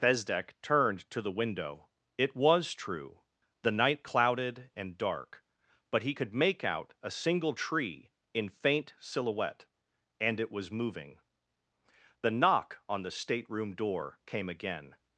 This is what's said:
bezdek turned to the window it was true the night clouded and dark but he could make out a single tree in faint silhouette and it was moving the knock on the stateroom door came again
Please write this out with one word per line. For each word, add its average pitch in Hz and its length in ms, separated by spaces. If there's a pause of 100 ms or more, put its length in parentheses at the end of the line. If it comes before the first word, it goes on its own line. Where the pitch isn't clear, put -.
bezdek 107 600
turned 123 500
to 117 100
the 101 100
window 90 560 (300)
it 131 180
was 156 380
true 76 460 (420)
the 117 100
night 127 320
clouded 123 720
and 92 220
dark 85 440 (500)
but 113 120
he 139 120
could 110 180
make 160 320
out 80 380
a - 80
single 165 440
tree 113 580 (240)
in 107 140
faint 147 520
silhouette 107 640 (560)
and 110 180
it 113 140
was 98 180
moving 87 460 (1040)
the 117 100
knock 135 480 (100)
on 101 140
the 90 80
stateroom 110 640
door 90 520
came 98 220
again 85 460 (220)